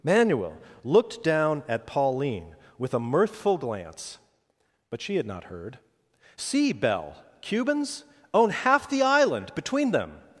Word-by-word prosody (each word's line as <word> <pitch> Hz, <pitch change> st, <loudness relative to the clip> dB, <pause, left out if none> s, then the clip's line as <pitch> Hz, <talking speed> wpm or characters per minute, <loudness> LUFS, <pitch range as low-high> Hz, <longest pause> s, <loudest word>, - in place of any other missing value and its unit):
Manuel 225 Hz, -, +3 dB, 0.3 s
looked 445 Hz, -, +2 dB
down 155 Hz, -2 st, +2 dB
at 115 Hz, -1 st, -4 dB
Pauline 130 Hz, -, -2 dB, 0.2 s
with 130 Hz, +2 st, -6 dB
a 125 Hz, -, +1 dB
mirthful 200 Hz, -, +1 dB
glance, 100 Hz, -, -9 dB, 0.7 s
but 115 Hz, 0 st, -10 dB
she 200 Hz, +7 st, -3 dB
had -, -, -2 dB
not -, -, -11 dB
heard. -, -, -14 dB, 0.6 s
"See, 280 Hz, 0 st, +1 dB
Belle! -, -, -3 dB, 0.2 s
Cubans; 290 Hz, +6 st, -2 dB, 0.3 s
own 225 Hz, +3 st, +6 dB
half 265 Hz, +8 st, +3 dB
the 275 Hz, -1 st, 0 dB
island 275 Hz, +1 st, +3 dB
between 275 Hz, -1 st, -1 dB
them. 75 Hz, -, -3 dB
190 Hz, 135 wpm, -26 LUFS, -, 0.7 s, own